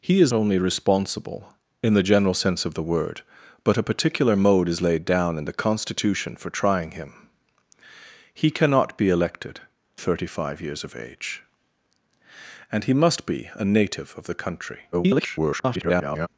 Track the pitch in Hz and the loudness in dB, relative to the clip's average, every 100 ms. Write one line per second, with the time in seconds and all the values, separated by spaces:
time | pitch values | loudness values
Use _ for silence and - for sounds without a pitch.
0 | - 190 147 113 107 95 92 - - 98 | 2 4 6 4 4 2 2 0 4 4
1 | 98 - - - - _ _ _ 113 104 | 2 -6 -10 -12 -14 _ _ _ 2 4
2 | 92 101 98 92 95 87 87 78 80 82 | 6 4 4 0 -2 -2 -6 -6 -2 -2
3 | 78 - _ - - _ - 104 - - | -2 -8 _ -20 -20 _ -2 0 -2 -2
4 | 160 - 127 101 101 95 87 85 87 82 | -2 0 2 4 4 4 2 0 0 0
5 | 85 90 87 80 71 - 110 110 - - | 0 0 0 -4 -6 -4 -2 -2 -4 -2
6 | 104 95 - - 90 - 101 95 80 85 | -2 -2 -6 -10 -10 -2 0 0 -4 -12
7 | 73 - _ _ _ _ _ _ - - | -16 -18 _ _ _ _ _ _ -20 -20
8 | - - _ - 156 - 151 135 - - | -20 -20 _ -2 -2 2 2 4 0 2
9 | 98 87 85 - - - - _ _ - | 2 4 0 -4 -14 -16 -20 _ _ -8
10 | - 87 87 - 73 73 78 73 73 60 | -4 -4 -4 -6 -8 -6 -8 -10 -12 -14
11 | 60 - - - _ _ _ _ _ _ | -16 -12 -12 -12 _ _ _ _ _ _
12 | _ _ _ - - - - 107 107 131 | _ _ _ -20 -20 -20 -6 -4 0 4
13 | 170 - - 71 - - 98 107 101 - | 4 2 -4 -6 -8 -6 0 2 2 -4
14 | 73 - - 87 - 85 - - - - | -12 -14 -10 -8 -8 -8 -12 -14 -6 0
15 | 175 247 - - 78 - 127 120 87 90 | 2 2 -2 -2 -2 0 -2 -2 0 0
16 | 73 76 85 | 0 -6 -6